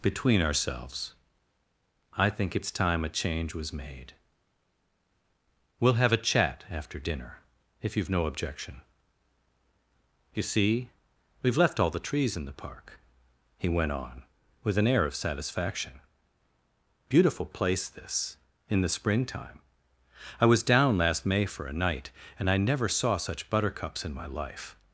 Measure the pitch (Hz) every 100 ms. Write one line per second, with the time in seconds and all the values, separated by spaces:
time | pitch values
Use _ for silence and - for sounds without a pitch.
0 | 104 - 131 104 80 73 - 62 62 -
1 | - _ _ _ _ _ _ _ _ _
2 | _ - 101 - 95 - - - 90 85
3 | 80 - 92 82 80 82 76 71 71 65
4 | 64 - _ _ _ _ _ _ _ _
5 | _ _ _ _ _ _ _ _ 120 120
6 | 123 113 - 123 80 - - 82 - 76
7 | 76 73 60 - _ _ _ _ 107 110
8 | 90 92 80 69 76 71 - 69 _ _
9 | _ _ _ _ _ _ _ _ _ _
10 | _ _ _ - - 110 101 117 123 _
11 | _ _ _ _ 127 123 170 - 87 85
12 | - 147 131 87 69 - 65 64 - -
13 | _ _ _ _ _ _ 90 85 78 69
14 | 60 62 - _ _ _ 107 98 110 127
15 | 73 - 82 73 - - 90 - - -
16 | _ _ _ _ _ _ _ _ _ _
17 | _ 135 180 - 80 - 92 92 - -
18 | 85 - - - _ _ _ 101 87 -
19 | 113 107 127 - 65 - _ _ _ _
20 | _ - - - 117 117 - 123 139 98
21 | 85 82 98 98 98 - 71 78 90 69
22 | - - - - 95 98 104 143 110 -
23 | 123 95 - 87 - 110 104 - 82 -
24 | 80 69 67 69 71 - - - _